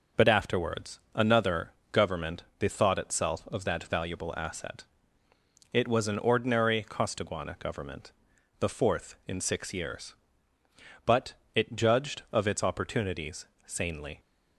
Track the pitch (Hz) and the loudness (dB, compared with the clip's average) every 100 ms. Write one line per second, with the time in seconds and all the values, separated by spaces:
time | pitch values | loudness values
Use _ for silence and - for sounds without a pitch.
0 | _ - 113 107 - 95 80 - - - | _ 4 6 6 4 -2 -2 -6 -10 -18
1 | _ - 110 117 95 82 - _ _ - | _ 0 6 6 4 -2 -4 _ _ 2
2 | 101 90 80 85 - _ 101 - 104 92 | 2 2 -4 -8 -14 _ -2 2 2 2
3 | - - 85 80 - 110 95 85 - 90 | -4 -2 -2 -4 -6 -6 -4 -4 -2 -2
4 | 85 85 85 - 78 - - - - _ | -2 -6 -6 -6 -8 -8 -12 -14 -20 _
5 | _ _ _ _ _ _ _ 120 120 113 | _ _ _ _ _ _ _ 0 2 0
6 | 107 104 117 120 123 117 113 110 104 - | 0 0 2 2 2 2 2 0 -4 -4
7 | 113 - 85 82 73 82 - 80 71 69 | -4 -4 -8 -8 -8 -6 -8 -6 -10 -12
8 | - _ _ _ _ _ 104 - 117 80 | -16 _ _ _ _ _ -4 2 2 2
9 | - - - 92 - 95 - 95 76 - | -4 -18 -10 -6 -4 -4 -4 -8 -8 -10
10 | - - _ _ _ _ _ _ - - | -14 -20 _ _ _ _ _ _ -20 -4
11 | - 120 - - _ 117 - 110 113 123 | 2 2 2 -20 _ 0 0 2 4 4
12 | 143 - - 117 104 95 98 - 95 127 | 0 -12 -2 0 0 0 -2 -2 -4 -2
13 | 95 87 76 - - _ - - 85 78 | -2 -4 -8 -10 -18 _ -12 -6 -6 -6
14 | 73 71 _ _ _ | -10 -14 _ _ _